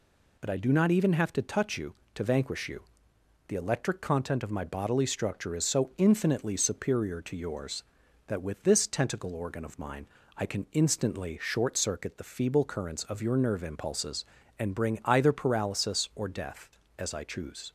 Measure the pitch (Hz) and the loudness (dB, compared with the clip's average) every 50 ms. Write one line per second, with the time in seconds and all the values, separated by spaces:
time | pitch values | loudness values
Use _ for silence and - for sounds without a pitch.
0 | _ _ _ _ _ _ _ _ - 101 98 95 98 123 139 156 165 170 175 185 | _ _ _ _ _ _ _ _ -6 -4 -4 0 2 4 4 6 6 6 4 4
1 | 185 196 170 156 170 - - 139 120 - - 202 208 208 - - 78 73 - _ | 4 4 4 4 2 2 0 -4 -4 0 0 0 0 0 -4 -8 -8 -10 -12 _
2 | _ _ _ - 107 107 127 135 135 - - - - - 73 - - _ _ _ | _ _ _ -2 2 4 4 4 2 0 -4 -6 -6 -8 -10 -12 -14 _ _ _
3 | _ _ _ _ _ _ _ _ _ - 113 90 87 98 113 - - - 180 - | _ _ _ _ _ _ _ _ _ -6 -6 -4 0 0 -2 0 0 -4 -4 -2
4 | - - 147 135 131 - 143 123 110 104 107 98 90 80 - 95 98 107 120 135 | 0 0 2 2 2 0 -2 -2 -2 -4 -4 -4 -4 -4 -4 -4 -2 0 2 2
5 | 135 127 - - 117 101 - _ - 92 85 85 - - - 135 131 - - - | 2 0 0 -2 -2 -4 -4 _ -6 -6 -4 -2 -2 2 2 2 2 2 2 4
6 | 185 208 208 208 - 160 139 107 - 110 101 92 - - 104 - - - 131 120 | 6 6 6 6 4 2 2 2 0 -4 0 0 0 0 -2 -2 0 2 2 2
7 | 110 95 87 85 - - 98 87 85 85 76 71 69 69 - - _ _ _ _ | 2 0 -4 -6 -8 -8 -8 -6 -6 -6 -6 -6 -8 -8 -10 -10 _ _ _ _
8 | _ _ _ _ _ - 107 90 90 98 101 _ - 185 208 208 - - - - | _ _ _ _ _ -4 -4 -4 -2 -6 -6 _ 4 6 6 6 4 0 2 0
9 | 131 117 - 104 - 92 87 82 85 85 80 82 80 76 - - 78 71 69 71 | 0 0 0 -6 -6 -8 -6 -6 -8 -8 -8 -8 -10 -10 -10 -10 -10 -10 -10 -12
10 | 71 _ _ - _ _ _ - 101 - - 101 - _ - 151 156 151 - - | -14 _ _ -20 _ _ _ -6 -6 -4 -2 -6 -6 _ 2 4 4 4 4 2
11 | - 110 - 98 95 85 78 78 - - - 117 113 135 - - - 107 90 - | 0 0 0 -2 -6 -6 -8 -6 -6 -2 0 2 0 2 2 0 0 0 -2 -2
12 | - - - - - - - - 123 127 131 147 135 - - 110 92 85 80 - | -6 -10 -10 -10 -18 -14 -4 -2 0 2 4 2 2 2 -4 -6 -6 -6 -6 -8
13 | - - 107 104 107 113 127 131 127 120 104 90 87 80 76 - - 80 73 - | -6 -8 -6 -4 -2 0 2 2 2 2 0 -2 -4 -8 -8 -6 -6 -6 -6 -4
14 | - 76 - - - - - - _ _ _ - 117 101 92 117 113 110 110 107 | -6 -6 -8 -10 -12 -12 -20 -20 _ _ _ -4 -4 -2 0 0 0 0 0 -2
15 | - 123 123 131 131 147 135 - - 131 120 110 104 101 101 - - 107 98 - | 2 4 4 6 6 4 2 4 0 2 2 2 0 -2 -2 -2 -2 -2 -2 -2
16 | - - _ - 107 95 90 98 80 69 - - - - _ _ _ _ _ - | -4 -4 _ -6 -6 -6 -4 -6 -8 -8 -10 -14 -20 -20 _ _ _ _ _ -8
17 | 92 - - 78 73 - - 95 82 67 - - - - | -8 -6 -6 -8 -10 -8 -8 -8 -8 -8 -10 -14 -14 -14